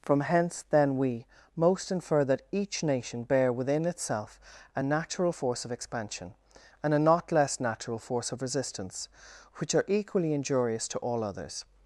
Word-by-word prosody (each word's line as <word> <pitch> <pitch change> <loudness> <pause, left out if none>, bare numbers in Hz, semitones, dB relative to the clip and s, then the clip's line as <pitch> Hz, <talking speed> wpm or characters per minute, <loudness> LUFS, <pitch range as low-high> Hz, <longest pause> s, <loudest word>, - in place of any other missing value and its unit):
From 145 -1 +3
hence 170 +3 +2
then 145 -3 +5
we 130 -2 -1 0.3
most 175 +4 +3
infer 155 -5 +2
that 135 0 +2
each 200 -1 -2
nation 125 -5 -1
bear 130 0 +4
within 140 +6 0
itself 110 -11 -3 0.4
a - - -1
natural 160 +5 0
force 125 -7 -2
of 120 - -10
expansion, 120 -3 -7 0.5
and 150 0 +2
a 150 - +5
not 165 +3 +5
less 145 -4 +4
natural 115 0 -3
force 120 +1 -3
of 125 0 -8
resistance, 125 -8 -4 0.5
which - - -2
are - - +4
equally 195 -5 +1
injurious 130 -5 0
to - - -4
all 120 -2 -2
others. 100 -4 -7
135 Hz, 160 wpm, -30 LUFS, 120-160 Hz, 0.5 s, then